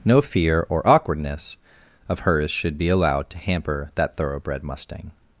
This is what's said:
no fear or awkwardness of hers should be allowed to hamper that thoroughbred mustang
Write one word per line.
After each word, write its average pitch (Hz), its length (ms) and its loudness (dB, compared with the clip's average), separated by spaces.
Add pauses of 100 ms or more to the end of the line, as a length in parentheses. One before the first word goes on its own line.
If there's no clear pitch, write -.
no 120 160 6
fear 82 480 2
or 82 200 0
awkwardness 76 680 0 (520)
of 90 120 -2
hers 76 280 2
should 80 280 -4
be 85 120 0
allowed 78 400 2
to - 80 -14
hamper 80 560 -4
that 80 220 -2
thoroughbred 69 480 -4
mustang - 480 -10 (300)